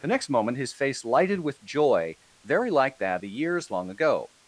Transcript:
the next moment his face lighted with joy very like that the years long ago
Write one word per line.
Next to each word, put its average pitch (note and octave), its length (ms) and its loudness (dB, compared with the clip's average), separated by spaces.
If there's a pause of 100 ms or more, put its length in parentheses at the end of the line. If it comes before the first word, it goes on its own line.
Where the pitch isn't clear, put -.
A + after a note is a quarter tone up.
the C#3 60 -6
next B3+ 220 -2
moment A#2+ 280 0
his C3+ 160 -6
face C#3 320 -4
lighted F3 360 2
with D3+ 220 -6
joy A#2 540 2 (260)
very G3+ 280 0
like C3+ 280 2
that F#2 220 -2
the G2+ 80 -10
years D#3+ 420 -4
long F#2 200 -4
ago A2 400 0 (160)